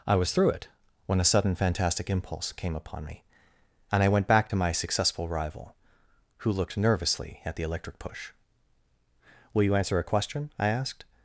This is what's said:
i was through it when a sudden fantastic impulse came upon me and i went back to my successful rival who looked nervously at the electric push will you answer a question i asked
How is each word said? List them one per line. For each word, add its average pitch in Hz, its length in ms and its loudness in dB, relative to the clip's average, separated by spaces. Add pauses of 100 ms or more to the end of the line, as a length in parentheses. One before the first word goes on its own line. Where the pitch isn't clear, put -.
i 131 80 4
was - 180 0
through 185 160 4
it - 180 -4 (380)
when 95 140 2
a 90 40 2
sudden 98 320 2
fantastic 90 520 0
impulse 90 440 -4
came 85 240 -6
upon 78 280 -10
me 76 200 -14 (640)
and 101 120 4
i 98 60 6
went 101 200 4
back 110 200 6
to - 80 -4
my 90 160 2
successful - 560 -2
rival 78 460 -6 (640)
who 110 140 0
looked 92 240 -2
nervously 95 720 0
at - 100 -8
the 82 80 -4
electric 80 340 -6
push - 340 -12 (1200)
will 107 100 4
you 101 100 4
answer 98 240 2
a 85 60 0
question 143 540 -2
i 104 100 0
asked 123 380 -4 (180)